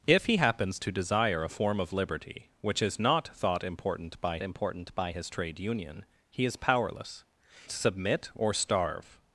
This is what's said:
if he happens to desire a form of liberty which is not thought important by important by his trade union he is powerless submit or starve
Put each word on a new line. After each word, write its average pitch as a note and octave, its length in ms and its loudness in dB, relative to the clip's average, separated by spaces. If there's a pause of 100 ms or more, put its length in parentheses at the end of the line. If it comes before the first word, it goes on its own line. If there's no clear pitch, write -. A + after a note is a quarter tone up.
if E3+ 180 6
he A3+ 120 4
happens A2+ 440 2
to - 120 -2
desire F#2+ 520 2
a E2 60 -4
form G#2 300 0
of F2 120 -2
liberty - 600 -4 (100)
which G#2 200 0
is G2+ 160 0
not D3 380 2
thought F2+ 280 0
important E2+ 580 -4
by E2 200 -2
important F#2 540 -6
by F2 160 -2
his E2+ 180 -8
trade E2 300 -6
union F#2+ 460 -6 (240)
he B2+ 160 0
is A#2+ 100 -2
powerless - 680 0 (460)
submit F#2+ 640 0
or G#2+ 180 2
starve - 680 0 (140)